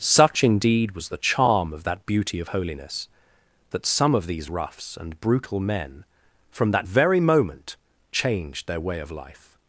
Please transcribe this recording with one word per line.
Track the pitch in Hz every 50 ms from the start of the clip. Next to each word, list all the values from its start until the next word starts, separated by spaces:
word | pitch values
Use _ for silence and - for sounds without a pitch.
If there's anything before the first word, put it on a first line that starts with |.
| -
Such, | - - - 151 156 - - -
indeed, | 120 107 101 107 117 117 117 113 104 92
was | 85 - -
the | -
charm | - - - - - 131 123 110 98 87 80
of | 78 78 80
that | 85 87 - _
beauty | - 104 104 98 - - 85
of | 85
holiness, | - - 98 90 85 78 69 71 76 - - - _ _ _ _ _ _ _ _ _ _ _ _ _
that | - 90 -
some | - - - 143 147 139
of | 107 82
these | 85 87 80 73
roughs | 71 85 87 78 71 - - - - - -
and | - 85 80 _
brutal | - 110 120 131 - - 104 98
men | 95 101 104 95 78 67 65 69 - _ _ _ _ _ _ _ _ _
from | _ - 120 107
that | 104 98 -
very | 87 95 127 151 180 190 180
moment | 170 160 160 156 117 80 69 69 _ - - _ _ _ _ _ _ _
changed | - - - 131 113 95 82 71 - - -
their | - 85 82
way | 82 92 87 82
of | 76 76
life. | 80 76 67 71 82 - _ _ _ _ _